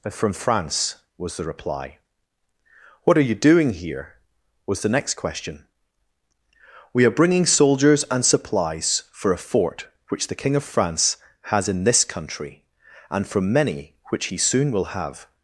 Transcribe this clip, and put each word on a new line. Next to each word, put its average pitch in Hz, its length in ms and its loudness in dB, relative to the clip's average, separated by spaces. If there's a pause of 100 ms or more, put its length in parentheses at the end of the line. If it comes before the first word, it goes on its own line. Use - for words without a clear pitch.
"From 104 240 -2
France," - 600 -2 (220)
was 87 200 -8
the 82 80 -6
reply. 71 540 -10 (1040)
"What 175 140 4
are - 40 4
you 120 140 2
doing 151 380 4
here?" 80 420 -10 (500)
was 98 160 -4
the 110 80 -2
next 117 240 -2
question. - 540 -10 (1200)
"We 123 140 4
are 113 60 6
bringing 180 340 2
soldiers 143 640 4
and 127 140 0
supplies - 840 -2
for - 200 -2
a 87 60 0
fort - 500 -2 (220)
which - 180 -6
the - 80 -8
King 139 200 -2
of 143 80 0
France - 540 -2 (260)
has 104 260 0
in 92 140 -2
this 120 200 4
country, 73 600 -10 (460)
and 98 180 -2
from 98 260 0
many 101 420 -2 (140)
which - 180 -6
he 90 120 -8
soon 135 340 0
will 95 240 -2
have." 76 320 -8 (160)